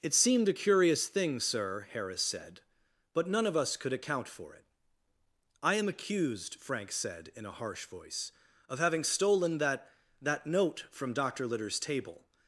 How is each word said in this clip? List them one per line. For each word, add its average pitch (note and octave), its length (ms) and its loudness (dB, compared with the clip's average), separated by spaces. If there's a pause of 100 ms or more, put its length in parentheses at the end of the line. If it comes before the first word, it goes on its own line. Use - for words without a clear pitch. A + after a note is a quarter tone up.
"It D#3+ 140 0
seemed A#3+ 340 6
a F#3+ 40 2
curious F3+ 580 4
thing, D#3 320 0
sir," G2+ 500 -2
Harris F#2 320 -4
said, E2+ 380 -6 (520)
"but E3+ 140 0
none G#3+ 180 0
of F3 120 0
us C#3+ 180 0
could - 160 -4
account C3 380 -4
for D#2+ 260 -16
it." - 100 -20 (960)
"I F3 140 4
am G#3 140 2
accused," D3+ 680 -4
Frank G#2+ 380 -6
said, E2+ 420 -8
in A2 100 -12
a F#2+ 140 -10
harsh G#2+ 260 -8
voice, - 460 -10 (380)
"of C3 100 -6
having D#3+ 240 2
stolen F#3 540 4
that C#3+ 340 0 (300)
that C#3+ 260 -2
note E3+ 420 2
from C3 240 -6
Doctor C3 340 0
Litter's G#2+ 340 -2
table." B2 480 -6 (180)